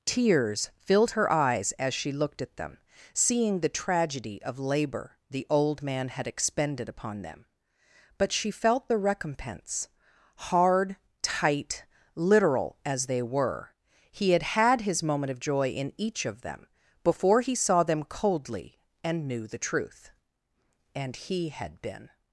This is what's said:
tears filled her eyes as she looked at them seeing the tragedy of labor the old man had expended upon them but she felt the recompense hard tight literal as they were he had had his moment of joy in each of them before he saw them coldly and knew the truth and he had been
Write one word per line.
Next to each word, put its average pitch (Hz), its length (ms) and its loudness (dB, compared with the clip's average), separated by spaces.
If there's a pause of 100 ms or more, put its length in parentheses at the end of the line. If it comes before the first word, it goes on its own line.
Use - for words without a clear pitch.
tears 156 720 2
filled 208 340 4
her - 200 0
eyes 127 420 2
as 131 200 -2
she - 180 -4
looked 143 300 -2
at - 160 -10
them - 200 -10 (360)
seeing 220 460 2
the 156 100 2
tragedy 143 720 -2
of 123 160 -8
labor 135 580 -2 (120)
the 131 200 -6
old 147 320 2
man 131 280 -4
had 127 180 -6
expended 135 640 -4
upon 104 320 -10
them 80 240 -14 (720)
but 196 140 0
she - 180 -2
felt 226 400 0
the 226 100 2
recompense 175 920 -4 (480)
hard 185 580 2 (260)
tight - 640 -2 (300)
literal 165 680 4
as 135 220 -4
they 127 140 0
were 120 540 -4 (340)
he 190 220 0
had 170 120 4
had 226 400 4
his 202 200 -2
moment 143 280 -2
of 123 100 -8
joy 139 280 0
in 135 280 -4
each 214 280 -6
of 113 180 -6
them - 240 -12 (360)
before 190 380 4
he 247 140 -2
saw 180 280 4
them 156 220 0
coldly 131 720 -4 (240)
and 165 240 -4
knew 117 220 -6
the 117 100 -10
truth - 520 -6 (840)
and 135 220 -6
he 175 320 -4
had 90 320 -12
been 107 280 -10 (240)